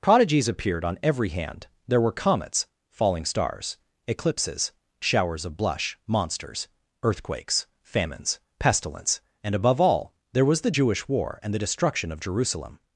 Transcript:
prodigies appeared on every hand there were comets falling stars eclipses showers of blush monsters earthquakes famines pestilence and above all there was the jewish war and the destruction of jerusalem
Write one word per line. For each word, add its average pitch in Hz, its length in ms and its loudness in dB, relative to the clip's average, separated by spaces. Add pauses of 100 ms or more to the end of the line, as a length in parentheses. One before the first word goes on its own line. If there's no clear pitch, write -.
prodigies 175 460 6
appeared 90 360 0
on 85 200 0
every 123 260 2
hand 80 380 -6 (200)
there 123 140 4
were 117 100 4
comets - 540 -2 (240)
falling 90 340 0
stars - 540 -4 (300)
eclipses - 640 -2 (280)
showers 85 460 0
of 80 100 -8
blush 87 400 -2 (120)
monsters 92 600 -2 (360)
earthquakes - 640 -2 (160)
famines - 560 -2 (200)
pestilence - 600 -2 (240)
and 104 120 -2
above 123 260 2
all 147 320 2 (180)
there 131 140 4
was 156 160 2
the 247 100 0
jewish 135 400 0
war 120 340 -2
and 104 120 -4
the 107 40 -2
destruction 104 540 -2
of 78 80 -10
jerusalem 90 580 -4 (160)